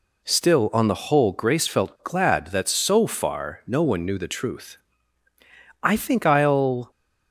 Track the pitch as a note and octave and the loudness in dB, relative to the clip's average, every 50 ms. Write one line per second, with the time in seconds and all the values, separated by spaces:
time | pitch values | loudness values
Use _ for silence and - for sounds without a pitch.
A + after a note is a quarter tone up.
0 | _ _ _ _ _ - - - - F3 E3+ C#3 G#2+ G#2+ - A2+ A2+ G#2+ F#2+ - | _ _ _ _ _ -4 -4 0 4 4 4 4 2 2 2 2 2 2 0 -2
1 | - - D3 D3+ B2 G2+ F2+ - - A2+ C#3+ E3 - - - A#2+ G2 - - _ | -2 2 2 4 4 2 0 -2 -2 0 0 0 -2 -2 0 -2 -2 -2 -6 _
2 | _ - E3+ F#3 F#3+ D3+ F#2 D2+ D2 E2 - F#2+ F#2+ - - - - - F#3+ A3+ | _ -8 -4 0 2 2 2 0 -2 -4 -4 -4 -2 -2 -4 -2 0 2 2 2
3 | A3 C3+ - - - D2 D2 D2 C#2+ D2 D#2 - _ - A2+ D3 E3+ C#3+ G2+ F2 | 2 0 -2 -4 -4 -4 -4 -6 -8 -10 -12 -14 _ -6 -2 -2 0 0 -2 -2
4 | E2+ F#2 G2 F#2 F2+ D#2+ - - - A#2 D2+ - - - - _ _ _ _ _ | -2 -4 -6 -6 -6 -8 -6 -6 -6 -8 -8 -10 -16 -20 -20 _ _ _ _ _
5 | _ _ _ _ _ _ _ _ _ _ - - - - _ _ - - G#3 A3+ | _ _ _ _ _ _ _ _ _ _ -20 -20 -20 -20 _ _ -2 -2 0 0
6 | - - C#4 G#3 - E3 C#3+ C#3+ D3 D3 C#3+ C#3 C3+ C3 B2+ B2 A#2+ _ _ _ | 0 -2 -2 2 4 4 4 6 4 4 2 2 2 0 -2 -4 -8 _ _ _
7 | _ _ _ _ _ _ | _ _ _ _ _ _